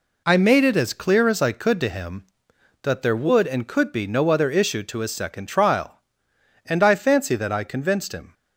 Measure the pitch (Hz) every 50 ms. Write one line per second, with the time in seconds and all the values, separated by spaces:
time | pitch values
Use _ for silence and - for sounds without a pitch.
0 | _ _ _ _ _ 170 180 180 190 214 262 277 269 269 214 175 123 - - -
1 | - 180 190 220 233 226 220 - 139 120 113 - - 226 240 180 139 104 85 98
2 | 87 87 90 98 - _ _ _ _ _ _ _ _ _ _ _ - 139 131 -
3 | - 120 113 110 135 160 254 233 196 131 131 123 117 - - 285 294 - - 117
4 | 104 98 110 131 151 165 160 156 156 135 139 185 208 - - 110 101 - - 113
5 | 110 110 - - 98 82 - 98 98 - - - 208 196 139 98 78 - _ _
6 | _ _ _ _ _ _ _ _ _ _ _ _ _ - 165 175 202 208 202 196
7 | - 269 277 - - - 123 104 107 101 104 104 107 - - 131 143 180 196 202
8 | - - - 85 71 76 _ _ _ _ _